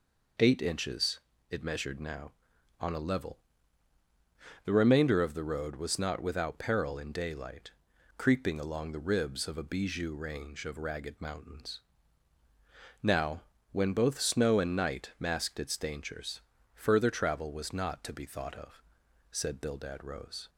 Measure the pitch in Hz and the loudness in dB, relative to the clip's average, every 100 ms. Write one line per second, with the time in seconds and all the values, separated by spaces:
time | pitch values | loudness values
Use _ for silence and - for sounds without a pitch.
0 | _ _ _ - 117 127 87 80 - 64 | _ _ _ 6 6 6 0 -2 -4 -2
1 | - - _ _ _ 87 80 78 71 69 | -2 -4 _ _ _ -6 -2 -2 -4 -4
2 | 76 73 76 _ _ _ _ _ 76 78 | -6 -8 -10 _ _ _ _ _ -4 -2
3 | 80 95 - - _ _ _ _ _ _ | -2 -2 -4 -14 _ _ _ _ _ _
4 | _ _ _ _ - - - 104 113 131 | _ _ _ _ -20 -10 4 6 8 8
5 | 151 92 85 78 78 76 73 71 82 - | 8 4 4 0 -2 -2 -4 -4 -4 0
6 | 95 73 87 87 78 - - 110 76 71 | 0 0 -2 0 -2 -4 0 0 0 -4
7 | 73 76 85 73 65 - - _ _ _ | -6 -4 -4 -6 -10 -12 -18 _ _ _
8 | _ - - 127 92 76 76 78 80 78 | _ 2 4 6 4 -2 -4 -4 -4 -4
9 | 78 101 76 67 - 78 73 92 98 87 | 0 2 0 -4 -6 -6 -4 -2 -2 -2
10 | 82 73 78 73 71 73 80 78 78 76 | -4 -4 -6 -6 -10 -10 -8 -6 -4 -4
11 | 73 73 78 76 - - - - _ _ | -6 -8 -8 -8 -12 -14 -12 -14 _ _
12 | _ _ _ _ _ _ _ - - - | _ _ _ _ _ _ _ -20 -20 -2
13 | 107 87 78 82 - _ _ 95 98 95 | 4 4 2 -4 -12 _ _ 0 2 4
14 | 123 139 - - 117 110 87 90 85 67 | 2 2 0 4 6 6 4 0 0 -2
15 | - - 85 82 - - 76 - 78 71 | -10 -6 -2 -2 -2 -6 -6 -4 -4 -6
16 | - - - - _ _ _ - - 107 | -10 -10 -10 -12 _ _ _ -4 4 4
17 | 117 - 85 73 78 76 76 92 92 - | 4 2 0 0 -4 -6 -6 -2 -2 -4
18 | - 73 67 - 69 - - - _ _ | -10 -10 -10 -8 -8 -8 -14 -18 _ _
19 | _ _ _ - 80 69 78 69 69 69 | _ _ _ -4 -4 -4 -6 -6 -8 -10
20 | 67 71 - - - | -8 -10 -10 -12 -14